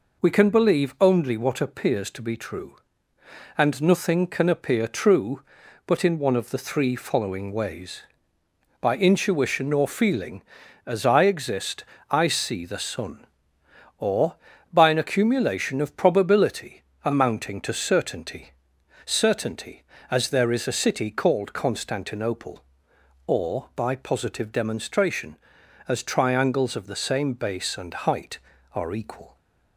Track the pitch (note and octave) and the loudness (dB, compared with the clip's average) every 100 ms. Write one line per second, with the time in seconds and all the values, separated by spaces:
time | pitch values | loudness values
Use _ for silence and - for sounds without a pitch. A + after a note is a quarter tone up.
0 | _ _ F3 F3+ G#3 A3+ A3+ D3+ C#3 - | _ _ 2 6 6 6 4 4 0 4
1 | F#3+ F#3 C3+ A2 B2+ B2 C#3 - F3+ G#2 | 6 6 2 0 -2 -2 -6 -2 -2 0
2 | F#2+ - A2+ A#2 - F2+ C#2+ _ _ _ | -4 -8 -6 -6 -8 -10 -10 _ _ _
3 | _ _ - - - - D3 B2 D#3+ F3 | _ _ -20 -20 -10 0 0 2 4 4
4 | - E3+ F3+ - F3 E3+ - A#2 A2+ - | 2 0 0 0 2 0 0 0 0 0
5 | G#3+ F3+ G#2 C#3 _ - - - - F3 | 4 4 2 -8 _ -20 -20 -20 -4 0
6 | F3 E3 C#3 B2 A2+ B2+ - - C3 B2 | 2 2 2 0 0 -8 -4 0 0 -2
7 | - C3 G2+ F#2+ G2 G#2 G2+ E2 F#2 - | -2 0 0 -4 -6 -4 -4 -6 -14 -16
8 | - _ _ _ _ _ _ _ B2 C3 | -20 _ _ _ _ _ _ _ -2 4
9 | F#3 G3 - E3 B2 - C3+ D3 C#3+ - | 4 4 2 0 0 -2 0 0 0 0
10 | A3 B2 F2 F#2+ _ - - - - A2+ | 0 0 -4 -12 _ -20 -20 -20 -8 0
11 | B2+ C3+ G3 F3 B2+ G2 - - - - | 4 6 4 2 -4 -6 -6 -10 -16 -20
12 | _ D3 E3 - - G#2 F2 G2+ - - | _ 2 2 0 -4 -6 -6 -8 -8 -6
13 | G2 - - _ _ _ _ - - _ | -8 -10 -20 _ _ _ _ -20 -20 _
14 | G#2 G2+ D#3+ - - - _ E3+ D#3+ D#3 | -2 0 0 -2 -20 -20 _ 6 6 4
15 | - - A3 C4 D#3+ F#3+ - C3+ D3 - | 0 0 2 2 0 -2 -4 -4 -4 2
16 | F#3 F3+ F3+ G#3 E3 - - - _ _ | 4 4 2 2 2 -2 -18 -20 _ _
17 | D3 C#3+ B2+ A2 - G2 - A2+ - F#3 | -4 2 2 0 -6 -8 -8 -6 0 0
18 | - E2 D#2+ E2 - _ _ _ _ - | 0 -12 -14 -16 -18 _ _ _ _ -20
19 | - - A3 - A2+ E2 - - _ - | -6 0 2 0 -4 -8 -16 -18 _ -20
20 | - B2+ - C3+ A#2+ A#2 C3 - A#3 - | -4 -2 0 2 2 0 -2 0 0 0
21 | A2 - F3+ A#2+ G2+ - C#3 G#2 - G#2+ | -6 0 0 0 -4 -2 -2 -2 -6 -8
22 | F#2 G#2 A2+ A2+ - E2+ _ _ _ _ | -6 -4 -4 -4 -10 -18 _ _ _ _
23 | _ _ - B2 E2 A#2 - - B2 C3 | _ _ -2 -2 0 -6 -8 -4 -4 -4
24 | - C3 G#2+ - A2 A#2 A2 A2 - - | -4 -4 -4 -6 -6 -4 -4 -6 -2 0
25 | F#3+ - D2+ D#2 _ _ _ - - B2 | 0 -2 -10 -18 _ _ _ -20 -6 -6
26 | - - B2+ B2+ C3+ C3+ B2+ A#2 G2 G2+ | -2 0 2 2 2 2 -2 -4 -8 -8
27 | - C3+ C#3+ A#2 G#2+ F#2+ - - F2+ - | -2 -2 -2 -4 -6 -4 -8 -8 -10 -4
28 | - A2+ - - _ _ _ G#2 E2 A2 | -2 -2 -6 -18 _ _ _ -8 -6 -6
29 | G#2+ - - _ _ _ _ | -10 -18 -20 _ _ _ _